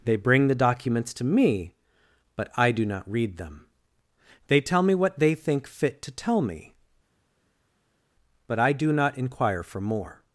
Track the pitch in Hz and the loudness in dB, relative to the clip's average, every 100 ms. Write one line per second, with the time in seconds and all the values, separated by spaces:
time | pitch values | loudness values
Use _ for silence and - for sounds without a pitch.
0 | - 110 123 131 139 131 127 123 - 117 | 0 0 4 4 4 2 2 0 -2 -2
1 | 117 - 123 220 226 101 82 _ _ _ | -4 -6 0 2 2 0 -6 _ _ _
2 | _ _ _ - 104 - 120 113 104 98 | _ _ _ -10 -8 0 2 2 -2 -4
3 | 98 113 113 87 82 73 _ _ _ _ | -6 -4 -4 -6 -14 -16 _ _ _ _
4 | _ _ _ - _ 143 135 180 190 185 | _ _ _ -20 _ 0 2 0 2 2
5 | 185 139 156 156 - 143 - - 139 - | 0 2 0 2 -2 -4 -6 -4 -4 -4
6 | - - - 226 117 80 - _ _ _ | -16 -10 -2 0 -2 -6 -16 _ _ _
7 | _ _ _ _ _ _ _ _ _ _ | _ _ _ _ _ _ _ _ _ _
8 | _ _ _ _ _ 113 127 139 156 151 | _ _ _ _ _ 0 2 2 0 2
9 | 143 131 127 - 117 92 - 98 101 110 | 0 -2 -8 -2 -2 -2 -6 -8 -4 -4
10 | 92 - _ | -6 -16 _